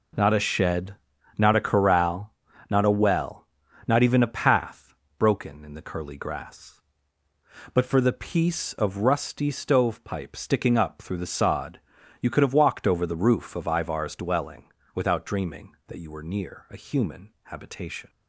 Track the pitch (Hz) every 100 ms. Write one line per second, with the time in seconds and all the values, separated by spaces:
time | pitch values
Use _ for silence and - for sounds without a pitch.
0 | _ - 104 107 - - 92 87 95 -
1 | _ _ _ - 107 107 - 104 98 87
2 | 87 90 104 _ _ - - 101 104 104
3 | 104 87 67 - _ _ _ - - 117
4 | 123 123 117 - 139 113 - - _ _
5 | _ _ 110 101 - 73 76 76 - 82
6 | 73 71 73 76 - - - _ _ _
7 | _ _ _ _ _ - - - 127 135
8 | 127 123 - 170 170 - - - 104 98
9 | 113 143 - - 147 139 - 135 120 110
10 | - 76 69 - - 131 127 120 85 -
11 | - 90 87 - 101 73 67 - _ _
12 | - _ 123 147 139 139 147 - - 87
13 | 85 82 104 104 - 87 85 82 82 78
14 | 76 - 85 87 76 69 _ _ _ -
15 | 92 85 - 101 90 76 - _ - 90
16 | 82 78 78 101 82 - _ - - 143
17 | 95 76 101 _ - 82 - - 87 -
18 | - _